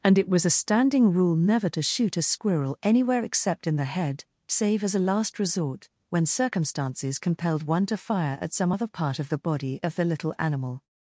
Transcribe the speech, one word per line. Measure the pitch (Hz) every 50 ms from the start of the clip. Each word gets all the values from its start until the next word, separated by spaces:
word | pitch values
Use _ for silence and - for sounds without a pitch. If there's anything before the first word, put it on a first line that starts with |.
| -
And | 196 196
it | 196 190
was | - 185 175 -
a | 180
standing | - - - - 208 226 262 269 277 269 240 202 175
rule | 185 185 175 165
never | 160 170 196 220 233 208 170
to | - 160
shoot | 147 - - - 240 196 -
a | 175
squirrel | 156 - - - - 214 180 151 139 135 139 _
anywhere | - 202 226 247 254 240 254 247 226
except | - - - - 196 165 - -
in | 170 156
the | 143 139
head, | 135 143 180 175 143 139 143 - _ _ _ _
save | - - - 220 208 214 208 208
as | 202 190
a | 196
last | 185 185 196 214 220 - -
resort, | - 202 170 - 185 160 139 156 196 - _ _ _ _ _
when | 175 170 165
circumstances | 151 - - 254 247 - 190 160 - - - 139 131 127 - - 135 135 -
compelled | - 175 170 - 170 170 160 151 160
one | 147 160 175 196
to | 185 220
fire | 190 - - - 185 160 143 135 -
at | - 170 -
some | - 190 175
other | 185 196 233
part | 220 - - 165 139 131 -
of | 143 -
the | 156
body | 143 - 165 156 135 139 131 135 - -
of | 170 -
the | - 175
little | 170 160 143 - 156 - -
animal. | - 160 147 135 131 127 127 135 _ _ _ _